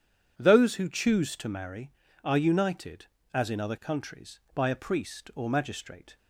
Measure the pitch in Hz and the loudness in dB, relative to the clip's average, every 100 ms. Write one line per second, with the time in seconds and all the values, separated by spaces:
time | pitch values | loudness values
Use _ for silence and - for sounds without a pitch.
0 | _ _ _ - 135 226 233 - 185 - | _ _ _ 2 8 8 6 0 -6 -2
1 | 233 220 143 - 117 95 92 98 135 _ | 2 2 0 -4 -8 -8 -8 -12 -14 _
2 | _ _ - 147 160 170 196 175 87 80 | _ _ 0 2 4 2 0 -4 -12 -16
3 | - _ _ 131 113 107 104 110 - 151 | -20 _ _ -4 -2 -2 -4 -6 -4 -6
4 | - - - - _ - 131 127 - 180 | -6 -18 -20 -20 _ -4 -2 -2 -4 -4
5 | - - - - 117 139 143 101 - 90 | -4 -14 -16 -8 -2 -2 -2 -12 -14 -20
6 | - - | -20 -20